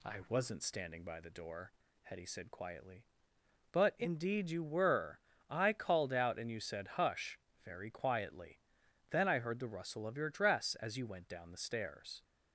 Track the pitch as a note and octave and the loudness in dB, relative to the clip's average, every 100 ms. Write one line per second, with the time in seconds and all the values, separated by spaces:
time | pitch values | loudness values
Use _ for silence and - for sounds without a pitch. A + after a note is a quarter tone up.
0 | G#2 G#2 F#2 B2 B2 G2+ - G#2 F2 E2+ | -8 -8 0 0 0 -4 -4 -4 -6 -8
1 | F2 E2 E2+ E2 E2 E2 F#2 _ _ _ | -8 -8 -10 -10 -8 -8 -10 _ _ _
2 | - F#2+ F2 - E2+ - F2+ E2 F#2 F#2 | -12 -10 -8 -10 -10 -8 -8 -8 -12 -18
3 | _ _ _ _ _ _ _ E3+ G3 - | _ _ _ _ _ _ _ 4 4 4
4 | F3 D#3+ F3+ G#3 F3 E3+ D3+ D#3+ F#3 A#2+ | -2 0 0 0 0 -2 0 4 6 6
5 | D#2 - _ _ _ D3+ G3 G#3+ - E3 | 2 -10 _ _ _ 2 2 2 4 6
6 | C#3 B2+ B2 - A#2 A2+ - G#2 G2 - | 6 4 4 2 -4 -4 -4 -4 -4 2
7 | D#3+ F2+ - - _ _ - F2 G#2+ - | 2 2 -8 -10 _ _ -12 -8 -8 -2
8 | C3+ A#2 F#2+ F#2 E2+ - _ _ _ _ | 2 2 0 -8 -14 -16 _ _ _ _
9 | _ D#3+ G3 C#3 A#2+ A#2 B2 F#2+ - A2+ | _ 2 4 4 2 -2 -4 -6 -8 -6
10 | A2 B2+ D#3 - G#3 C#3+ - - A2+ A#2+ | -6 -4 -4 4 4 4 0 -4 -4 -4
11 | A#2+ F#2 F2 E2+ E2+ F2+ - A#2 F2+ C#2+ | -4 -6 -8 -10 -10 -10 -4 -2 -2 -6
12 | - - _ _ _ | -14 -14 _ _ _